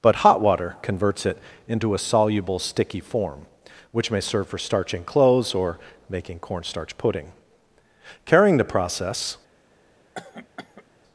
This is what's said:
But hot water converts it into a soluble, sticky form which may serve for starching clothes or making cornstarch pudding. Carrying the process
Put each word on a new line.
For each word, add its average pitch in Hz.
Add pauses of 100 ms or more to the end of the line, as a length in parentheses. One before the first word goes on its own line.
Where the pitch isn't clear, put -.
But 110
hot 196
water 90
converts 98
it 92 (300)
into 113
a 92
soluble, 104
sticky -
form 80 (460)
which 117
may 101
serve 98
for 98
starching 92
clothes 127
or 90 (320)
making 90
cornstarch -
pudding. 95 (1000)
Carrying 185
the 113
process - (1800)